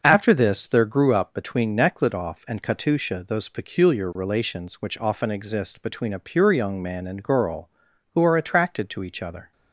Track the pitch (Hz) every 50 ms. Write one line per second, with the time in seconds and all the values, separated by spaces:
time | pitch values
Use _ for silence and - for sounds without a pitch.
0 | - 147 208 208 - 240 208 135 120 104 98 - - - - 120 113 107 113 139
1 | 143 135 117 98 101 _ _ 104 - - - 131 117 110 104 107 131 180 - -
2 | 139 120 98 90 90 82 82 _ _ - 117 101 - - 110 - - 151 147 143
3 | - - 95 90 90 - 110 110 - - - - - - - - 180 180 143 107
4 | 95 90 87 92 92 95 104 113 117 - - 90 87 87 - - - 101 - -
5 | 113 107 107 - - 110 104 98 101 101 110 104 95 - - - _ 117 - -
6 | 123 110 101 92 _ - - 165 190 208 190 135 107 98 98 95 90 90 90 90
7 | 92 92 95 98 - - 135 131 107 85 80 - - _ _ _ _ _ _ _
8 | _ _ _ 170 170 170 165 160 156 - - 175 175 175 _ - 104 - - 101
9 | 95 90 - - 95 85 85 87 - _ _ _ _ _